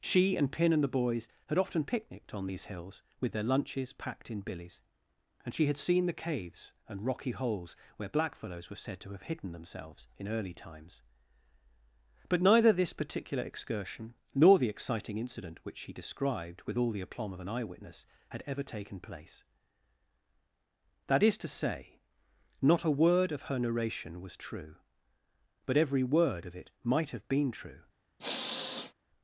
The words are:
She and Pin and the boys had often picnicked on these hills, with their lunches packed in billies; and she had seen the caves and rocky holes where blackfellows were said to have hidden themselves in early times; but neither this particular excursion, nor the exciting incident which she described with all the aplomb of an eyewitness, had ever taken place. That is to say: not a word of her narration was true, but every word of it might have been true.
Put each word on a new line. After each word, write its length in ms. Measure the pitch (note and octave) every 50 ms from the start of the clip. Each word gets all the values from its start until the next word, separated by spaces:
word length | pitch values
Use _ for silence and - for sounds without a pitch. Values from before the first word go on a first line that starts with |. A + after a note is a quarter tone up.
She 340 | - - - F#3 F#3 G3 F#3+
and 160 | - D3 C3+
Pin 220 | - - E3+ E3 E3
and 100 | D#3 D3
the 60 | C3+
boys 380 | - C3 B2 B2 A#2 A#2 - _ _ _ _
had 120 | - D3+ F3
often 240 | F#3 - - E3 C#3+
picnicked 500 | - B3 A3+ - - - - _ - -
on 140 | G2+ F#2+
these 200 | F#2+ F#2+ E2+ -
hills, 380 | - G2 F2 E2+ F#2+ - - _ _ _ _
with 140 | - A#2 -
their 100 | G#2+ G#2+
lunches 480 | A#2 C3 C#3 C#3 - - C3+ C3 -
packed 400 | - - - C3+ - _ - -
in 100 | A#2 G#2
billies; 380 | G2 A#2 F#2+ E2+ F2 F2+ - - _ _ _ _ _ _ _ _ _ _ _ _ _
and 80 | B2 -
she 140 | - D#3
had 100 | C#3+ C#3+
seen 280 | - - - F3+ F3+ F3+
the 80 | F3 D#3+
caves 600 | - - E3+ D#3 A2+ F2+ F2 - - - - _ _ _
and 180 | - G#2+ F#2+ G#2
rocky 260 | B2+ B2 - - C3
holes 440 | G#2+ F#2 C3 A#2+ A2 F#2 F2 E2+ - - - - _
where 120 | - G#2+ G2
blackfellows 600 | - D3+ D#3+ D3+ - - - G2 F2 F2 F2 -
were 80 | G2+
said 240 | - - - G2 -
to 100 | - G2+
have 120 | G2+ F#2+ -
hidden 280 | - E3 - - F2+
themselves 560 | E2+ E2 E2+ - - F2+ E2 D#2+ D#2 - - _ -
in 140 | - G2+ G2+
early 240 | A2 A2+ G2+ F#2 F2
times; 500 | - - E2+ D#2+ D#2 D#2+ F2 - - _ _ _ _ _ _ _ _ _ _ _ _ _ - _ _ _ _ _ _ _ _ _ _ _ -
but 120 | F3 F3
neither 300 | F3+ F#3 A3 A#3 A3 A3+
this 220 | F#3+ E3+ F3+ - -
particular 500 | - D3 - - D3+ - - D3 C3 -
excursion, 720 | - - - - - A#2+ G#2 F#2+ - - - A2 A2+ - _ _ _ _
nor 240 | C#3 D3 F#3 G3
the 120 | E3 C3+ G#2+
exciting 480 | G#2 - - - B2 G#2+ - - G2+
incident 480 | A2 A#2 B2 - - F2+ E2+ E2+ - _
which 120 | G2+ -
she 140 | - - -
described 680 | F2+ - E2+ - - - C3+ C#3 B2 F2+ E2+ E2+ E2+ -
with 160 | - - G2+
all 140 | A#2+ B2 A#2+
the 100 | G#2+ G2+
aplomb 320 | F#2 - - - A2+ G2 F#2+
of 80 | F2+
an 80 | F2+ F#2+
eyewitness, 560 | A2 B2 A#2+ F#2 - - G2+ F2 - - - _ _ _ _ _
had 120 | - A#2 -
ever 160 | C#3+ C3+ C3+ C3+
taken 380 | - - G#2+ G2+ - G2 F#2
place. 420 | - - F#2+ D2+ D#2 - - - _ _ _ _ _ _ _ _ _ _ _ _ _ _ _ _ _ _ _ _ _ _ _ _ _ _ _ _ _ _ _ _ _
That 160 | - C#3 C#3+ F3
is 140 | A3 G3+ -
to 100 | - C3+
say: 500 | - - - B2 F2 C2+ - - - _ _ _ _ _ _ _ _ _ _ _ _ _
not 240 | - C#3 E3+ E3 -
a 120 | E3 C#3+
word 360 | C3+ D#3+ E3+ F3 F3+ F#3 F3+ D#3+
of 100 | C3+ -
her 160 | - C#3 B2+
narration 640 | B2 A#2 A#2 A#2 A#2 A2+ - - - D#2+ E2 F2+
was 160 | F2+ F2+ -
true, 400 | - - - - F#2+ D2+ D#2 D#2 - _ _ _ _ _ _ _ _ _ _ _ _ _ _ _ _ _
but 120 | - B2
every 280 | C#3+ D#3+ C3 C#3 C3 B2+
word 400 | B2 C#3 E3 E3+ C#3 G2 E2+ E2+
of 100 | F2+ E2+
it 160 | F2+ D2+ - _ _ -
might 260 | A#2 C3 D3+ D#3+ C3+
have 160 | - G#2+ _
been 240 | _ C3+ C#3+ D3 C3
true. 320 | - - - D2+ C2 C#2 - _ _ _ _ _ _ _ - - - - - - - - - B3+ - - - - _ _ _ _ _ _